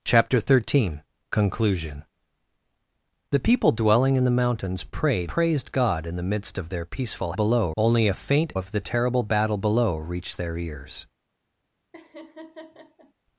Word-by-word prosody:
CHAPTER 120 Hz, +1 st, +4 dB
thirteen 115 Hz, -, +2 dB, 0.3 s
CONCLUSION 95 Hz, -8 st, -1 dB, 1.3 s
The 140 Hz, -, +2 dB
people 235 Hz, -, +3 dB
dwelling 115 Hz, +4 st, +3 dB
in 130 Hz, -1 st, +2 dB
the 125 Hz, -, +3 dB
mountains 115 Hz, -8 st, -1 dB
prayed 90 Hz, -2 st, -2 dB
praised 165 Hz, -, 0 dB
God 105 Hz, -11 st, 0 dB
in 85 Hz, +2 st, -6 dB
the 90 Hz, +1 st, -4 dB
midst 105 Hz, -1 st, -2 dB
of 85 Hz, -3 st, -6 dB
their 85 Hz, -2 st, -4 dB
peaceful 95 Hz, -3 st, -3 dB
below; 110 Hz, -3 st, +1 dB
only 115 Hz, 0 st, +3 dB
a 100 Hz, -, +2 dB
faint 150 Hz, -, 0 dB
of 95 Hz, 0 st, -5 dB
the 105 Hz, -1 st, -2 dB
terrible 120 Hz, +3 st, 0 dB
battle 105 Hz, 0 st, +1 dB
below 105 Hz, -2 st, +1 dB
reached 85 Hz, +3 st, -5 dB
their 85 Hz, -1 st, -5 dB
ears. 75 Hz, -5 st, -8 dB
105 Hz, 135 wpm, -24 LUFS, 90-120 Hz, 1.3 s, CHAPTER